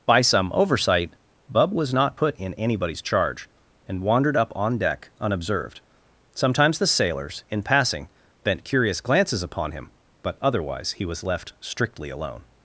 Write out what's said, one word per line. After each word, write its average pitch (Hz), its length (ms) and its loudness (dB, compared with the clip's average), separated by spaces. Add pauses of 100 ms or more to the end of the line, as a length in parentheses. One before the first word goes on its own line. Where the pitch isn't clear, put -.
By 123 140 6
some 95 340 2
oversight, 104 580 2 (340)
Bub 127 240 2
was 156 220 -2
not 135 240 0
put 151 220 0
in 92 180 -6
anybody's 95 460 -2
charge, 82 480 -2 (380)
and 92 160 -4
wandered 135 340 2
up 113 180 2
on 110 240 0
deck 82 420 -2
unobserved. 90 600 -2 (540)
Sometimes 147 440 2
the 202 80 0
sailors, 76 640 -2
in 104 140 -4
passing, 120 460 0 (360)
bent 95 200 0
curious 117 360 0
glances 127 420 2
upon 80 300 -4
him, 69 180 -12 (320)
but 90 200 -4
otherwise 78 500 -2
he 101 140 -6
was 85 180 -6
left 90 360 -4
strictly - 500 -6
alone. 67 360 -8 (180)